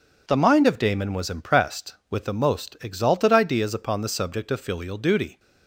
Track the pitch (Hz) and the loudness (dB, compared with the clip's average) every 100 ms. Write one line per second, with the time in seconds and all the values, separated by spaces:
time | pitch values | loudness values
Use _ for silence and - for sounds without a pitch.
0 | _ _ - 135 185 302 269 139 107 98 | _ _ -2 2 4 6 4 2 0 0
1 | 98 95 90 85 - 143 76 - - - | -2 -4 -6 -8 2 2 2 -6 -14 -20
2 | _ 104 - 104 143 - - - 110 92 | _ -6 -4 -2 0 -2 -6 -12 -12 -2
3 | 120 185 220 226 190 123 107 110 - 104 | 0 2 4 4 2 0 -2 -4 -4 -4
4 | 107 - 90 110 - 131 - 87 90 104 | -4 -4 -4 -6 -6 -6 -4 -6 -6 -4
5 | 143 202 95 - _ _ | 0 0 -2 -10 _ _